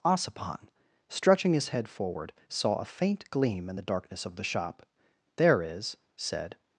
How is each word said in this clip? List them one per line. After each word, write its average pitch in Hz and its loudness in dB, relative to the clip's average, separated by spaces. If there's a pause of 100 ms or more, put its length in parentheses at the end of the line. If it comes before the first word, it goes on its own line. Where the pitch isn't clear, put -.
Ossipon, - -2 (420)
stretching 185 4
his 147 0
head 117 -2
forward, 87 -6 (160)
saw - 0
a - -4
faint - -2
gleam 101 0
in 95 -6
the 98 -6
darkness 95 -4
of 90 -8
the 95 -6
shop. - -6 (500)
"There 160 6
is," 85 -8 (180)
said. 82 -8 (220)